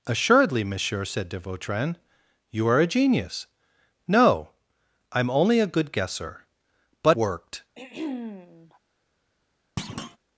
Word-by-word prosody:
"Assuredly, 125 - +4
Monsieur," 100 +1 -4
said 95 -1 -6
de 95 - -8
Vautrin, 100 - -5 0.5
"you 110 +1 -3
are 120 +2 +4
a 165 - +5
genius." 255 +6 0 0.6
"No. - - +5 0.6
I'm 125 0 0
only 175 - +3
a 215 - +2
good 160 -4 -2
guesser. - - -6 0.6
But - - +6
worked. - - -5
125 Hz, 100 wpm, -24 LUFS, -, 0.6 s, But